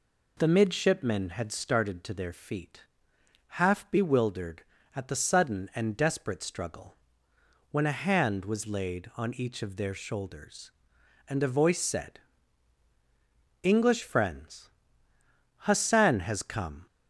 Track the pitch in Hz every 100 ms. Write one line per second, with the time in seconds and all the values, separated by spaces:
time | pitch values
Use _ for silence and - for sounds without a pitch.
0 | _ _ _ _ 160 175 202 - 190 190
1 | 123 104 95 85 110 - - 120 104 90
2 | - 95 90 - - 104 80 - _ _
3 | _ _ _ _ _ - 180 202 - 175
4 | 185 131 110 92 85 80 _ _ _ -
5 | 127 135 - 185 156 98 95 117 113 104
6 | 156 - - 92 - - 87 - - _
7 | _ _ _ _ _ _ _ 147 151 131
8 | 156 190 127 98 92 107 110 101 92 90
9 | - - 117 127 123 - 107 95 98 95
10 | - 107 95 76 - - - _ _ _
11 | _ _ - 139 139 131 160 175 - 92
12 | - - _ _ _ _ _ _ _ _
13 | _ _ _ _ _ _ 180 214 240 240
14 | - 123 98 71 71 - - _ _ _
15 | _ _ _ _ _ _ - 202 - 226
16 | 202 110 87 104 - - 85 73 - _